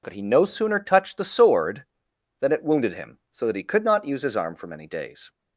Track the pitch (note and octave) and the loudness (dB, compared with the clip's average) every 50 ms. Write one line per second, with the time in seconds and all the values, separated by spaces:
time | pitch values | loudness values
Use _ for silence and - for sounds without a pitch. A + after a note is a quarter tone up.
0 | - - F#2 G2+ G2+ G2+ A#2 D3 F#3+ G3 - - A3 G#3+ G#3 G3 G3+ - F#3+ F#3+ | -16 -14 -12 -10 -2 4 4 4 4 2 -2 -4 -2 -2 -2 -4 0 2 2 2
1 | F#3+ - - - F#3+ - - - A#3+ G3+ B2 F2 D#2 E2 G#2+ C#3 - _ _ _ | 2 0 -8 -6 -4 -2 4 6 6 6 6 2 0 -2 -6 -8 -16 _ _ _
2 | _ _ _ _ _ _ _ _ C3 C#3 D3+ D3+ D#3 D3+ D#3 D3 A#2+ G2+ E2+ F2+ | _ _ _ _ _ _ _ _ 0 0 0 0 0 0 0 2 2 -2 -4 -6
3 | C#2+ A#1 A#1+ _ _ _ _ - B2 A2+ G#2 G2 F#2+ - - G#3+ A3 A#3 G#3+ G#3 | -14 -16 -18 _ _ _ _ -4 -4 -2 -2 -4 -4 0 -2 0 2 2 2 2
4 | G#3 C#3+ C#3 B2+ C#3 C3+ G#2 G#2 E2+ E2 E2 - - F2 D#2+ D#2 D#2 D#2+ - D#2+ | 0 -4 -6 -4 -4 -2 -2 -2 -4 -4 -8 -10 -14 -14 -14 -16 -14 -10 -8 -8
5 | C#2+ A#1 - - - - _ _ _ _ _ | -8 -10 -12 -14 -16 -16 _ _ _ _ _